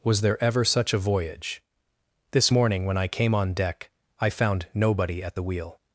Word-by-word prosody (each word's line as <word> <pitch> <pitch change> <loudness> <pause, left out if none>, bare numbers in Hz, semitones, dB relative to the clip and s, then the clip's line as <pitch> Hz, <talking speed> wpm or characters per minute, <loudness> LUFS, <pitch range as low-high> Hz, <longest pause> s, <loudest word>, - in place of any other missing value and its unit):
Was 110 -3 +2
there 105 +2 +1
ever 120 0 +2
such 120 0 +3
a - - +4
voyage! 95 -5 -3 0.7
This 135 -4 +5
morning, 115 -7 +3
when 95 0 -1
I 95 -1 0
came 115 +2 +1
on 95 -3 0
deck, 90 -3 -4 0.3
I 110 - +2
found 100 -6 -1
nobody 95 -5 0
at 85 +1 -9
the 95 - -5
wheel. 90 -2 -7
100 Hz, 190 wpm, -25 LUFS, 90-110 Hz, 0.7 s, This